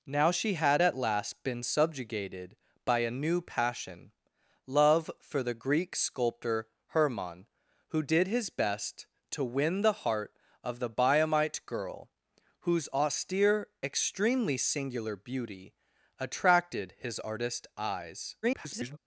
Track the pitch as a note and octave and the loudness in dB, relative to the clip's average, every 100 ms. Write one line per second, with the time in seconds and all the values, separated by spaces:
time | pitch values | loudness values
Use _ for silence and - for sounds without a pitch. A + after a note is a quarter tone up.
0 | - C#3+ D#3 F3+ A3 E3 D#3 D3 F3 B2+ | -2 4 4 4 0 2 4 6 4 2
1 | A#2+ G#2 - - C3 A#2+ A#2 - D#3+ C#3+ | 0 0 -2 -6 -6 -4 -2 2 2 0
2 | A2+ A2 G2 F#2 F2+ - _ _ - A#2+ | -6 -4 -4 -8 -12 -16 _ _ 0 2
3 | A#2 B2+ D3+ F3 E3+ - A#2+ A#2+ - F2+ | 2 0 0 -2 -2 0 0 -2 -12 -14
4 | G2+ _ _ _ _ _ - C#3 D3 D#3+ | -18 _ _ _ _ _ -2 4 6 6
5 | D#3+ - _ D3 B2 A#2 C3+ D3+ F3+ - | 2 -14 _ -2 -2 -2 0 0 0 -4
6 | - - A#2+ - A#2+ A2+ A2+ _ _ D#3+ | -6 0 0 0 -2 -2 -4 _ _ 2
7 | D3+ A2+ F2+ F2 G2 _ _ _ _ D#3 | 2 0 -6 -10 -20 _ _ _ _ -4
8 | C#3 D#3+ F#3 A#3+ G#3 - G#2+ G#2 - - | 2 2 2 -2 -4 -2 -2 -2 -8 -12
9 | - _ _ - B2+ B2+ D3+ F#3+ G#3+ G3 | -20 _ _ -4 -2 0 0 2 0 2
10 | A#2+ A2 G#2 _ _ _ B2 A#2+ A#2+ A2 | -2 -2 -4 _ _ _ -6 -4 -4 2
11 | B2+ D3+ D#3 D#3 D#3 - - A2+ F#2 - | 4 4 4 2 0 -4 -6 -6 -6 -10
12 | - _ _ _ _ _ - E3+ - C#3 | -16 _ _ _ _ _ 0 0 0 0
13 | D3 - - F#3+ G3+ G#3+ G3+ _ C#3+ - | 0 -2 -4 2 4 2 -4 _ -6 -4
14 | - - G#3+ C4 G3+ C3 - D3 C#3 A#2+ | -4 0 0 2 0 0 -2 -2 -2 -4
15 | A2 G2+ A#2 C3 A2+ F#2+ F#2+ _ _ _ | -4 -6 -6 -4 -4 -8 -16 _ _ _
16 | _ _ C3 - F#3+ F3 F3 A2+ F2+ - | _ _ -8 2 4 4 2 -6 -6 -8
17 | A#2+ - G#2+ A2 A#2+ - - - G#2+ F#2+ | -8 -6 -8 -4 -4 -6 -12 -6 -4 -4
18 | E2+ F#2+ - - A3+ C4 - G#3 B3 C#4+ | -8 -12 -14 -4 -2 -2 -8 -8 -10 -10